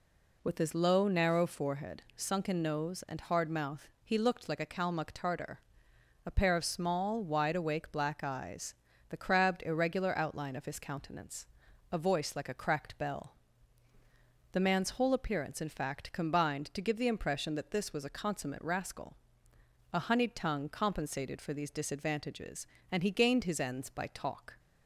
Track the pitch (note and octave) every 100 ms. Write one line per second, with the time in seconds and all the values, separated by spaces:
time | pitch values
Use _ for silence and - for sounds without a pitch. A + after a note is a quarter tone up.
0 | _ _ _ _ F3 E3+ D#3+ E3 F3 F#3
1 | G3+ F3+ E3 E3+ F3 - C#3+ C#3 A#2 E2
2 | - - - G3 G3 F3 D#3 D3+ D#3+ F3+
3 | - D#3+ - E3+ D#3+ D#3+ C#3+ D3 - _
4 | - A3 A3+ - - D3+ D#3 - F3 E3
5 | D3+ - F3 E3+ - D3+ _ - - -
6 | _ _ - - F#3+ E3+ - - F3 F3+
7 | G3+ A3+ F3+ D3+ D3+ F3 D#3 D#3 - D3+
8 | C#3+ D3 C#3+ C3 F2 - - - _ _
9 | - - - F#3 F#3 F3+ - D#3+ E3+ F#3
10 | F#3 - D#3 - C#3+ C3+ D3 - - C#3
11 | - - - - - - - - - F3
12 | F3+ F3+ D3+ D3 C#3 B2+ - D3+ - -
13 | D3 C#3 - - _ _ - _ _ -
14 | - _ _ _ _ F#3 F#3+ F#3+ F#3 -
15 | C4 B3+ - G3 C3+ - D#3 - C3+ C#3+
16 | - - E3 E3+ D#3 C#3 D3 - F#3+ A3
17 | B3 G#3+ D#3+ C#3+ - D3+ - G#3+ - D3+
18 | C#3 - G#3 G3 C#3+ - D#3 F#3 F3+ -
19 | - - _ _ _ - - _ _ F3
20 | - A#3 A#3+ - E3 C#3+ D#3+ - G#3+ F3+
21 | D3 - C3 C3+ - D3 D3 - D3+ C#3+
22 | D#3+ D3 - - - - - - - F#3
23 | G3 F#3 A#3+ B3+ F3+ D#3 C3 B2+ - -
24 | - - C#3+ - - - _ _